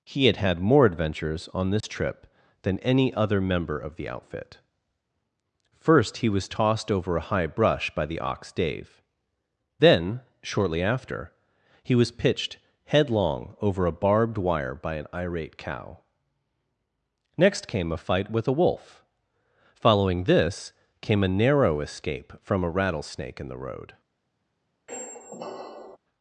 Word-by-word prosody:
He 140 -3 0
had - - +6
had 90 -3 0
more 135 +11 +7
adventures 80 -3 -2
on 95 0 -2
this 105 +2 -1
trip - - -6 0.4
than 95 -1 -2
any 130 0 +2
other 105 -2 +1
member 90 -5 -2
of - - -11
the - - -9
outfit. - - -13 1.1
First 150 -8 +4
he 120 -2 +1
was 100 -2 -2
tossed 110 0 0
over 90 -4 -1
a 80 - -6
high 95 -6 0
brush 75 - 0
by - - -2
the - - -7
ox - - -7
Dave; - - -5 0.8
then, 100 +9 +6 0.2
shortly 90 -4 -1
after, 130 +6 -4 0.5
he 130 - 0
was 120 -1 +4
pitched 120 - -1 0.3
headlong 110 - +1
over 100 -4 0
a - - +1
barbed 105 +6 +2
wire 80 -9 -2
by 80 +3 -7
an 75 -2 -8
irate 85 -3 -7
cow. - - -11 1.3
Next - - +3
came 85 -2 -3
a 80 - -3
fight 95 +3 -2
with 115 0 -2
a - - +3
wolf; 130 - -1 0.7
following 95 -5 +3
this, - - +2 0.3
came 105 -2 +1
a 95 - +3
narrow 110 - +3
escape 75 - -8
from 95 -4 -1
a 85 - -2
rattlesnake 95 -5 -4
in 70 - -10
the 65 -1 -12
road. 65 - -12
95 Hz, 140 wpm, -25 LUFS, 85-110 Hz, 1.3 s, more